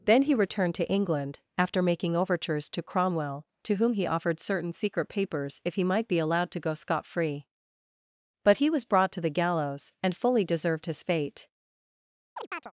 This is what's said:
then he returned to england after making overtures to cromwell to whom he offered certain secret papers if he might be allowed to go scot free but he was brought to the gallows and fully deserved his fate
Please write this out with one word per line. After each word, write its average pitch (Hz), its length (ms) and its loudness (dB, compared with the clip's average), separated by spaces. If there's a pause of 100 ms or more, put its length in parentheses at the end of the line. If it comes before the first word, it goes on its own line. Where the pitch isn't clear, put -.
then 240 180 6
he 277 120 4
returned 190 400 0
to - 140 -2
england 160 520 -2 (160)
after 180 240 0
making 175 340 0
overtures 170 540 -2
to - 120 -6
cromwell 160 640 -4 (180)
to 208 120 0
whom 233 180 2
he 202 140 0
offered 165 320 -2
certain 175 340 -4
secret 190 340 -2
papers 151 560 -4
if 180 120 -4
he 190 80 2
might 190 240 0
be 170 120 2
allowed 165 320 0
to 180 80 -4
go 156 140 -2
scot - 320 -2
free 147 420 -4 (960)
but 208 140 8
he 294 140 4
was 302 160 0
brought 190 260 4
to 180 100 -6
the 160 80 2
gallows 156 600 0 (100)
and 185 140 0
fully 240 280 2
deserved 165 420 0
his 160 160 -6
fate - 480 -2 (1300)